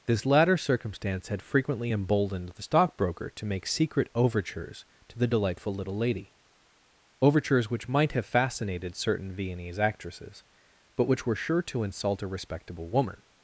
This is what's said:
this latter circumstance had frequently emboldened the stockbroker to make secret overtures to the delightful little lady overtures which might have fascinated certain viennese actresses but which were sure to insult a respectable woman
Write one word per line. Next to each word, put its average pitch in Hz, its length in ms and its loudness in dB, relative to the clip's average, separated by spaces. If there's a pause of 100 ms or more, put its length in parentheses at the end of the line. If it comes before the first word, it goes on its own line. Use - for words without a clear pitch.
this 110 180 0
latter 160 320 6
circumstance 101 680 -2
had 101 160 -4
frequently 120 500 0
emboldened 98 580 0
the - 140 -14
stockbroker 151 720 2
to - 140 -10
make 98 200 -4
secret - 480 0
overtures 113 720 -2 (200)
to - 120 -18
the 120 80 2
delightful 104 460 0
little 98 240 -6
lady 107 380 -2 (880)
overtures 135 480 4
which 120 160 -4
might 143 240 2
have 123 160 -2
fascinated 95 680 -2
certain 98 360 -2
viennese 90 460 -6
actresses - 640 -4 (540)
but 123 100 4
which - 180 2
were 113 120 2
sure 170 260 0
to 113 220 -4
insult 101 380 -2
a 98 40 -6
respectable 82 600 -8
woman 110 340 0 (200)